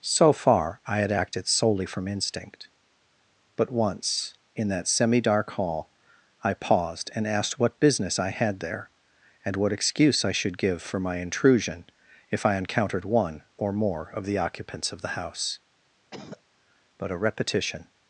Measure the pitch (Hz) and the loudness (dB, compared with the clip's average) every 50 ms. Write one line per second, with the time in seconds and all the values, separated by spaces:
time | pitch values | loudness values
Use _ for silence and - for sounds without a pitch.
0 | - - - - 170 156 139 - - 135 113 92 78 80 104 - _ - 104 104 | -4 -2 4 6 6 6 6 6 4 4 4 4 2 -2 -6 -8 _ -2 0 0
1 | 104 98 104 95 92 - - 92 92 - - - 120 113 104 95 92 - - 95 | 2 2 2 0 0 -2 -4 -6 -2 -2 0 2 2 2 2 2 -2 -4 -4 -6
2 | 92 95 101 98 - - - - - - - _ - - _ _ _ _ _ _ | -4 -4 -4 -4 -4 -6 -6 -8 -12 -12 -18 _ -20 -20 _ _ _ _ _ _
3 | _ _ _ _ _ _ _ _ _ _ _ - 113 - 127 117 110 101 87 - | _ _ _ _ _ _ _ _ _ _ _ -2 0 0 2 2 2 2 0 -2
4 | - - - - - - - _ _ _ _ 113 110 101 95 90 85 - - - | -4 -2 -2 -2 -4 -8 -12 _ _ _ _ -2 -2 0 -2 -2 -2 -2 2 2
5 | 120 113 120 123 113 117 104 107 107 - - - 95 85 80 78 - _ _ _ | 4 4 4 4 4 4 2 2 0 -2 -4 -4 -2 -2 -2 -6 -8 _ _ _
6 | _ _ _ _ _ _ _ _ - 101 98 _ - - 113 92 85 82 85 - | _ _ _ _ _ _ _ _ -2 -2 -2 _ 2 2 4 4 4 -2 -6 -10
7 | - - - 117 110 107 107 104 104 - - - 120 117 _ _ 151 151 131 - | -12 -8 -6 -4 -2 0 0 0 -2 -2 0 0 0 0 _ _ 4 4 4 2
8 | 98 85 - - 92 95 95 - 120 107 98 95 87 80 - - - - _ _ | -2 -2 -2 -2 -2 -2 0 0 0 0 0 -4 -6 -6 -6 -8 -10 -14 _ _
9 | _ _ _ _ _ _ _ _ _ 98 95 98 101 101 101 101 - - - - | _ _ _ _ _ _ _ _ _ -4 0 0 0 0 0 0 -2 -2 4 6
10 | 151 147 123 - - 101 95 - - 104 90 - - 98 90 82 - - - 98 | 6 6 6 4 0 0 -2 0 -2 -4 -2 0 0 0 0 -2 -6 -6 -4 -4
11 | 92 92 90 90 90 90 - - - 135 131 110 - - 82 82 - - _ _ | -2 -2 -4 -4 -6 -6 -4 4 6 6 6 6 2 -2 -8 -10 -14 -20 _ _
12 | _ _ - - _ _ - 104 - 110 101 95 92 - - 123 107 92 - 92 | _ _ -20 -20 _ _ -6 0 2 2 2 2 -2 -2 0 0 0 0 -2 -4
13 | 90 95 113 117 98 82 78 73 - _ _ - 107 101 98 104 107 101 85 78 | -2 2 2 2 2 0 -4 -10 -16 _ _ -4 -4 -2 0 0 0 0 0 -2
14 | 78 - - 107 95 101 101 95 87 80 - - - - - 85 - - - 85 | -6 -8 -8 -8 -4 -2 -2 0 -2 -2 -4 -8 -12 -12 -10 -8 -8 -8 -8 -8
15 | - 87 - 95 90 82 - - - - - - _ _ _ _ _ _ _ _ | -8 -8 -6 -6 -8 -8 -8 -6 -6 -6 -8 -10 _ _ _ _ _ _ _ _
16 | _ _ - - - - - _ _ _ _ _ _ _ _ _ _ _ _ _ | _ _ -18 -18 -16 -16 -18 _ _ _ _ _ _ _ _ _ _ _ _ _
17 | 95 92 92 85 101 110 - - - - - 101 - - - 80 82 _ _ _ | -6 -6 -4 0 0 -2 0 0 -4 -2 -2 -2 -2 -2 -8 -10 -14 _ _ _
18 | _ | _